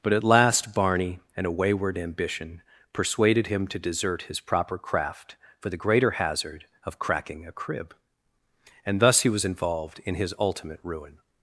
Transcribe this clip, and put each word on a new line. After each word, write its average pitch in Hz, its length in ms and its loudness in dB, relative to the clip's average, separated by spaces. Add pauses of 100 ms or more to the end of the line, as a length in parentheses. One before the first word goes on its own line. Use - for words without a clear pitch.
But 104 100 2
at 104 100 2
last 113 500 6
Barney 92 460 0 (180)
and 92 80 -2
a 87 60 -2
wayward 95 460 0
ambition 85 640 -6 (320)
persuaded 110 540 2
him 98 200 -2
to 95 120 -8
desert 87 440 -4
his - 160 -8
proper 90 380 -2
craft - 580 -4 (240)
for 107 100 -6
the 90 80 -6
greater 107 380 2
hazard 78 540 -4 (180)
of - 140 -10
cracking 80 460 -4
a 82 80 -14
crib, - 420 -8 (920)
and 98 140 0
thus 123 200 6
he 127 80 2
was 104 160 0
involved 85 600 -4
in 92 100 -2
his 87 240 -4
ultimate 87 440 -2
ruin. 76 360 -10 (240)